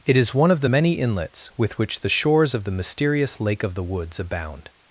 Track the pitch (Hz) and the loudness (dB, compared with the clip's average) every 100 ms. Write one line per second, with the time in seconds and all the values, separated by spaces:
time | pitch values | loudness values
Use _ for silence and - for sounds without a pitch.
0 | - 131 117 131 170 170 135 131 170 170 | 4 4 4 4 4 4 2 2 2 2
1 | 123 98 78 - - - 110 - 110 - | 0 -2 -4 -8 -10 -2 -2 0 -4 -2
2 | 101 - 151 156 151 123 101 92 90 - | -2 0 2 4 2 0 -4 -2 -2 0
3 | 147 147 139 - 104 104 104 90 90 92 | 0 0 0 0 -2 0 -4 -4 -4 -4
4 | 82 - 87 87 80 71 - _ _ | -6 -6 -6 -6 -8 -12 -18 _ _